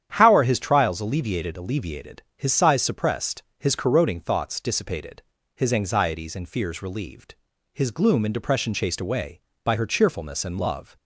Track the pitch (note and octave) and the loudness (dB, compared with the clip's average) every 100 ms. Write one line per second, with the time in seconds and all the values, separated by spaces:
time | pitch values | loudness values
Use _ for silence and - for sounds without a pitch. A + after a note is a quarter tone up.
0 | _ - A3+ G3 B2 B2 - C#3+ A2+ F2 | _ 6 8 8 6 0 4 4 4 0
1 | G#2+ D3+ A#2 F2+ E2 E2+ F#2 C#3 F#2 D2 | -2 -2 -2 -2 -2 -6 -4 -4 -4 -8
2 | C2 - _ _ C3+ - E3+ C3+ - - | -10 -18 _ _ -4 2 4 4 0 -2
3 | D#3+ D#2 - - _ _ - - B2+ D3 | -2 -2 -6 -10 _ _ -2 0 2 4
4 | D3+ E2+ - F#2+ D2 - - - - E2 | 4 -2 -2 -2 -2 -6 -4 -6 -6 -8
5 | - - _ _ _ _ B2+ A#2 F#2+ G#2+ | -8 -18 _ _ _ _ 0 0 0 0
6 | F2 D#2+ D#2+ F#2+ F2 B2 F#2 E2 F#2+ G2+ | 0 -2 -8 -8 -6 -4 -4 -4 -8 -8
7 | E2 C2+ - - _ _ _ - C3 - | -10 -12 -20 -20 _ _ _ -4 -4 2
8 | A3+ C#3 G#2+ A2 - C3 - G2+ F#2 - | 2 4 0 -2 -2 -2 -2 -2 -2 -2
9 | F#2+ B2 D2 - _ _ - A2 A2 - | -4 -4 -6 -14 _ _ -2 -2 -2 2
10 | G#3 F2 D2+ C#2 F2+ F2+ F#2+ C#2 - _ | 2 0 -8 -8 -6 -4 -4 -4 -12 _